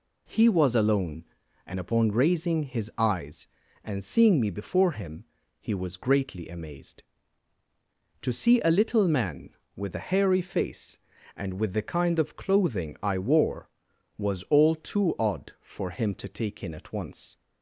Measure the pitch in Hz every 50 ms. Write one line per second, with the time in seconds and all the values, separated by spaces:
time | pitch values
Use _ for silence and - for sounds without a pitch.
0 | _ _ _ _ _ - - 214 226 233 190 175 151 127 113 117 107 107 107 101
1 | 92 82 76 80 - _ _ _ _ _ _ _ _ - 92 92 90 - 117 113
2 | 113 107 101 117 135 170 180 156 - 175 165 160 151 135 - 117 104 110 _ -
3 | 113 107 98 90 71 73 80 - - _ _ _ _ _ _ _ _ - 101 98
4 | 92 - - 226 233 220 190 143 113 104 85 98 - - - 185 190 175 131 104
5 | 95 78 78 82 - _ _ _ _ _ _ _ _ - 104 92 92 90 - -
6 | - 123 135 143 135 - - 90 82 - 87 87 80 78 71 69 - - - -
7 | _ _ _ _ _ _ _ _ _ _ _ _ _ _ _ _ _ _ _ _
8 | _ _ _ _ - 127 120 - - 233 247 240 - 165 165 180 220 214 - 226
9 | 196 175 151 135 107 90 73 69 - - _ _ _ _ _ - 101 95 87 85
10 | - - 185 196 202 190 185 190 180 - - 180 95 65 - - - - - _
11 | _ _ _ _ - - - - 98 95 92 95 110 98 92 107 - - - 175
12 | 175 175 170 160 147 - - - - - 196 208 190 156 110 98 82 76 69 -
13 | - 101 98 95 92 117 151 160 120 82 65 - - _ _ _ _ _ _ _
14 | _ _ _ - 101 101 98 90 - _ 151 147 151 160 160 160 - - - 202
15 | 202 170 - - 113 107 90 73 - - - _ _ - - - 98 87 90 -
16 | 117 104 95 - - 98 _ - 117 104 - - - 90 78 80 _ - - 104
17 | 90 73 - - - - - _ _ _ _ _